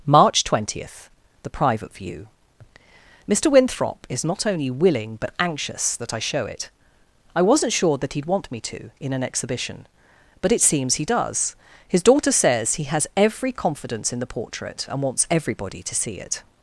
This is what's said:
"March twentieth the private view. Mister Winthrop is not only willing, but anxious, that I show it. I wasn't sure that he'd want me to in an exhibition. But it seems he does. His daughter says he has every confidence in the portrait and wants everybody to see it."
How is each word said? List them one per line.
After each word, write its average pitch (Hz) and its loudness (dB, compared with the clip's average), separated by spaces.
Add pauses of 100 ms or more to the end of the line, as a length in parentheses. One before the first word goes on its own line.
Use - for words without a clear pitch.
"March 156 6
twentieth - -4 (340)
the - -8
private 120 -2
view. 98 -12 (1000)
Mister 208 2
Winthrop 254 4
is 139 -4
not 175 -2
only 156 -2
willing, 127 2
but 123 -6
anxious, - -4
that - -8
I 113 -4
show 127 -2
it. 82 -10 (640)
I 170 2
wasn't 247 4
sure 156 2
that 135 -4
he'd 143 -4
want 185 -2
me 113 -8
to 104 -12
in 135 -6
an 131 -2
exhibition. - -6 (540)
But 143 2
it 135 2
seems 131 2
he 151 -2
does. - -2 (320)
His 180 2
daughter 277 6
says 123 2
he 151 -6
has 147 -2
every 214 2
confidence 131 -4
in 123 -4
the 123 -4
portrait - -10
and 135 -4
wants 131 0
everybody 110 -2
to - -10
see 104 -4
it." - -10 (200)